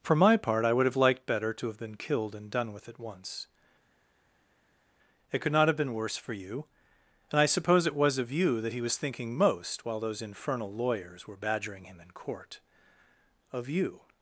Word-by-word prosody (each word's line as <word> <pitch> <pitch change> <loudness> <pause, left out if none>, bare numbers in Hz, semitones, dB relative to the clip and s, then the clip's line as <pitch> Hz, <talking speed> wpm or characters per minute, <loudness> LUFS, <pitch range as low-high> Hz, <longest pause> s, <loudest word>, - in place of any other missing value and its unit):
For 160 - +3
my 195 +8 +9
part 110 - +1
I 115 - +5
would 130 +2 +4
have 130 0 +1
liked 130 -1 +5
better 110 -1 -1
to 115 - -6
have 110 -2 -7
been 110 -1 -10
killed 110 0 -3
and 105 0 -13
done 120 -2 -2
with 100 +3 -15
at 115 - -17
once. 105 -6 -9 1.8
It - - -1
could 150 - -1
not 155 0 +7
have 160 -1 +4
been 140 -6 -1
worse 110 0 -3
for 115 - -8
you 110 +9 -9 0.6
and 150 - +3
I 150 - +8
suppose 175 +3 +5
it 150 - 0
was 145 -2 +3
of 125 -1 -2
you 145 -7 +2
that 115 0 -4
he 125 - -5
was 120 0 +1
thinking 120 -4 -5
most 85 -1 +1
while 110 -1 -3
those 110 -1 -4
infernal 110 +1 -5
lawyers 100 -6 -4
were 105 -2 -14
badgering 105 -2 -4
him 95 -2 -18
in 85 +1 -22
court. - - -11 0.9
Of 125 -1 -6
you. 180 +6 -2
115 Hz, 205 wpm, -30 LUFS, 105-140 Hz, 1.8 s, my